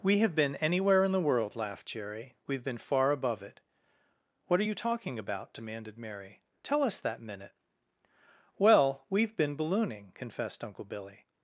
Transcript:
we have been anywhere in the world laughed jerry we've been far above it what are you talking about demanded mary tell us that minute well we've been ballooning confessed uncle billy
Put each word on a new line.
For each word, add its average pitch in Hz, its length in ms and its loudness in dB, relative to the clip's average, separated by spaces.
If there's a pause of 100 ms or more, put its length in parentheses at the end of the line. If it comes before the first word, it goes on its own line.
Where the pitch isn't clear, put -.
we 202 160 4
have 208 140 2
been 147 220 2
anywhere 190 480 4
in 190 80 2
the 190 100 2
world 123 340 2
laughed 104 300 -6
jerry 110 500 -10 (120)
we've 135 160 -4
been 120 160 -4
far 135 320 2
above 123 320 -2
it - 160 -16 (880)
what 175 120 2
are 208 40 0
you 214 120 -2
talking 226 460 -4
about 101 320 -6
demanded 110 460 -10
mary 104 440 -14 (220)
tell 294 200 0
us - 160 -2
that 113 200 -6
minute 104 340 -12 (1040)
well 160 520 6
we've 214 260 0
been 147 200 0
ballooning 151 580 -4
confessed 117 500 -8
uncle 104 220 -10
billy 101 400 -12 (180)